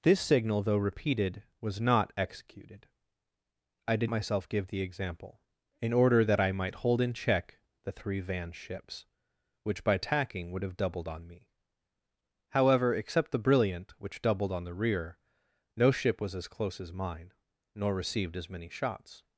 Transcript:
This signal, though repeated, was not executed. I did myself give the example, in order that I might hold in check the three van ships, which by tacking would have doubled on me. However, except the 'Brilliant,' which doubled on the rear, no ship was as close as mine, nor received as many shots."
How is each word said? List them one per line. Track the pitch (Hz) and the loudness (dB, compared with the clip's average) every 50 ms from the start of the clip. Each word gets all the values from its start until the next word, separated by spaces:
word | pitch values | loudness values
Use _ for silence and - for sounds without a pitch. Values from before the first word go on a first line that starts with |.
| - | 6
This | 160 196 190 | 6 4 4
signal, | - - 151 127 110 110 107 104 101 | 4 2 4 4 4 2 0 0 2
though | 110 104 | 2 2
repeated, | 104 101 101 - - - 151 127 110 101 92 92 104 - _ _ _ | 2 2 0 -4 -2 -2 -2 0 0 0 -2 -4 -8 -16 _ _ _
was | - 110 95 104 | -8 -6 -4 -2
not | 113 123 123 110 - - - | 2 4 4 4 4 2 -2
executed. | 101 95 - - - - - - 104 - - 101 101 _ _ _ _ _ _ _ _ _ _ _ _ _ _ _ _ _ _ _ _ _ | -4 -4 -4 -6 -18 -20 -20 -20 -20 -20 -20 -20 -20 _ _ _ _ _ _ _ _ _ _ _ _ _ _ _ _ _ _ _ _ _
I | - 113 | -2 0
did | 110 117 110 | 0 0 0
myself | 113 110 104 - 107 98 - _ | -2 -4 -2 0 -2 -2 -2 _
give | - 104 98 | -4 -4 -2
the | - - 95 | -2 -4 -4
example, | 95 92 90 - 98 90 82 - - - - _ _ _ _ _ _ _ _ _ | -4 -4 -4 -6 -6 -6 -6 -10 -14 -18 -18 _ _ _ _ _ _ _ _ _
in | - 113 120 | -4 2 4
order | 123 127 127 120 117 113 | 6 6 8 8 6 6
that | 104 104 98 | 6 4 4
I | 98 95 | 4 2
might | 95 95 95 92 - | 0 -2 -4 -6 -6
hold | - - 120 120 120 | -2 0 2 2 2
in | 123 123 120 | 2 -2 -2
check | - - - 104 90 - - _ _ _ _ _ _ _ | -4 0 0 0 0 0 -6 _ _ _ _ _ _ _
the | 101 - | -10 -10
three | - - 104 98 98 | -8 -6 -4 -4 -4
van | 90 92 92 90 85 85 | -4 -4 -6 -6 -6 -8
ships, | 82 - - - 92 - _ - - - - _ _ _ _ _ _ _ _ _ _ _ _ | -12 -14 -12 -10 -12 -12 _ -14 -16 -16 -16 _ _ _ _ _ _ _ _ _ _ _ _
which | 107 101 - - | -6 -6 0 2
by | 107 101 | 0 2
tacking | 92 - - 151 147 139 - - 92 87 85 | 2 0 -2 -2 -2 -2 -4 -6 -10 -8 -6
would | 90 92 95 | -6 -6 -6
have | 95 90 | -6 -4
doubled | - 98 90 82 90 82 | -2 -4 -2 -2 -6 -8
on | 82 80 80 82 85 | -8 -10 -10 -14 -18
me. | 87 87 _ _ _ _ _ _ _ _ _ _ _ _ _ _ _ _ _ _ _ _ _ _ | -20 -20 _ _ _ _ _ _ _ _ _ _ _ _ _ _ _ _ _ _ _ _ _ _
However, | - 139 131 135 131 123 127 123 110 | 2 4 6 6 6 4 4 2 0
except | 95 107 - - 165 151 _ | 0 -4 0 0 0 0 _
the | - 123 | -4 0
'Brilliant,' | 104 135 139 131 110 98 90 87 95 - - _ | 4 4 6 6 6 2 0 -6 -10 -14 -16 _
which | - 98 - - | -12 -10 -10 -2
doubled | - 113 107 95 101 95 | 0 0 0 2 0 -2
on | 92 87 87 | -2 -4 -6
the | 87 87 | -8 -6
rear, | 92 110 117 104 90 82 82 85 _ _ _ _ _ _ _ _ _ _ _ _ | -2 0 0 0 -2 -4 -8 -12 _ _ _ _ _ _ _ _ _ _ _ _
no | 110 120 131 | 4 4 4
ship | 131 - - 127 104 - | 4 4 0 0 0 0
was | 107 95 95 | -6 -6 -6
as | 92 87 - | -8 -10 -10
close | - - 110 98 - - | -6 -4 -4 -4 -4 -8
as | 92 85 | -12 -10
mine, | 87 92 95 90 85 82 82 92 _ _ _ _ _ _ _ _ _ | -6 -6 -6 -6 -6 -10 -16 -20 _ _ _ _ _ _ _ _ _
nor | 104 101 104 98 | -4 -2 -2 -2
received | 95 87 - - 110 95 85 82 | -2 -4 -4 -2 -4 -4 -2 -6
as | 90 82 - | -8 -10 -8
many | 92 85 85 | -12 -12 -12
shots." | 85 - - 139 123 104 - _ - - - _ _ _ | -12 -8 -4 -4 -4 -4 -8 _ -20 -20 -20 _ _ _